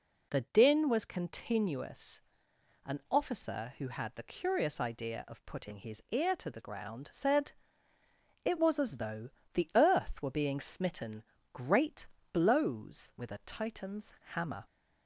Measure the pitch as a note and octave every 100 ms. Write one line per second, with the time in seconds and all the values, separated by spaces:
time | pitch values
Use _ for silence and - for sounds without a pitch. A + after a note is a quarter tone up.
0 | _ _ _ C#3 - - C4+ D4+ D4+ A3
1 | - F3+ F3 - - A3+ G3+ C3 B2+ C#3
2 | - - _ _ _ _ _ _ - C#3+
3 | _ C#4+ - - - G#2+ A#2 - C3+ A#2+
4 | A2+ - - - F4+ F#4 D3+ - B2 A#2
5 | A2+ A#2 A#2+ A#2 - C#3 - G#2 A#2 G#2+
6 | _ C4 F4 F#4+ - A2+ - G2+ G2 B2
7 | C#3 - C#4 C#4+ C#4+ - _ _ _ _
8 | _ _ _ _ - E4+ E4 D4+ B3+ B2
9 | A2 A2 A#2 _ _ - E3+ A3 D#4+ F#4+
10 | - - C#3 D3+ C#3+ C#3 - - F#3 -
11 | A2+ A2 - _ _ - B2 G#3 D#4 -
12 | - - _ F3+ F3+ C#4 B3 A2+ G2+ -
13 | - - B2 G2+ - - A3+ - G3 G#3
14 | G#3 - - - E3 G2 - _ _ _